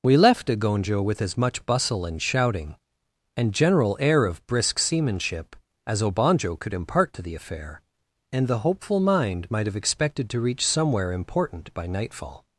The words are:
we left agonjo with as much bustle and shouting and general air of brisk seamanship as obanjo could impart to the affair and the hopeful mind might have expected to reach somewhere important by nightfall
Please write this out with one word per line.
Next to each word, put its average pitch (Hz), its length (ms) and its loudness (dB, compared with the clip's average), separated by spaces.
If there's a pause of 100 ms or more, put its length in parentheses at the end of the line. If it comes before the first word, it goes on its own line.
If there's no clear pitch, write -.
we 131 140 6
left 226 320 6
agonjo 104 540 0
with 104 180 -2
as 95 160 -2
much 123 300 -2
bustle 117 380 0
and 82 140 -6
shouting 101 560 -2 (640)
and 117 160 0
general 147 460 4
air 143 260 4
of 87 220 -6
brisk - 320 0
seamanship 104 760 -2 (300)
as 104 160 -2
obanjo 110 580 2
could 98 140 -6
impart 95 400 -2
to - 80 -12
the 85 140 -8
affair 76 480 -12 (500)
and 131 160 0
the 120 120 0
hopeful 190 420 0
mind 123 480 0
might 107 160 0
have 104 100 -4
expected 127 540 -4
to 120 100 -2
reach 123 260 -2
somewhere 117 460 0
important 90 600 -4
by 85 120 -8
nightfall 90 600 -8 (120)